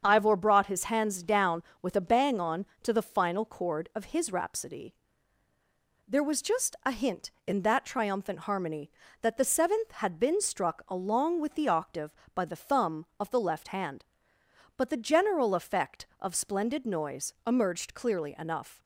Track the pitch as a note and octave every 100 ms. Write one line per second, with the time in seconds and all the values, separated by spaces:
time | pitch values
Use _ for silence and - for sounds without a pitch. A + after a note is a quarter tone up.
0 | G3+ G#3+ G#3+ G3+ G#3+ G3+ G3 F#3+ - A3+
1 | G#3+ F#3 E3+ G#3 F#3 E3+ - _ F3+ G3+
2 | F3+ A#3 C#4+ A3+ E3+ E3 G3 _ - A3+
3 | - - F3 F3+ A3 - F3 D#3 E3 A3
4 | - D#4+ D#4 F3+ - - - - - _
5 | _ _ _ _ _ _ _ _ _ _
6 | _ C4 D4 D4 - B4 - - B3+ A3+
7 | B3+ F3+ - _ - G3+ G3 B3+ - B3+
8 | G#3+ G3 G3 F#3+ - G3 E3+ D#3 D3 _
9 | - _ A3+ A3+ C4 - E4+ A4 A4+ -
10 | G3 D#3+ B3 F#4+ - - F3 - - F#3
11 | F#3 A3+ D#4 F4 D4+ - G3+ E3 - E3
12 | D3+ _ - - E3+ E3+ - C#4 F3+ D#3
13 | E3 _ G3+ B3 F#3 D#3 - G3 E3+ C3+
14 | _ _ _ _ _ _ - - B3+ D4+
15 | G#3+ D#4 G#4 F4 A#3 F3+ - F#3+ C#3 -
16 | - _ F#3+ - - G3 A3+ C#4+ A#3+ E3+
17 | D3 C3+ - _ - B3 G3 F3 - -
18 | B3 F#3 D3 - D#3+ D#3+ - -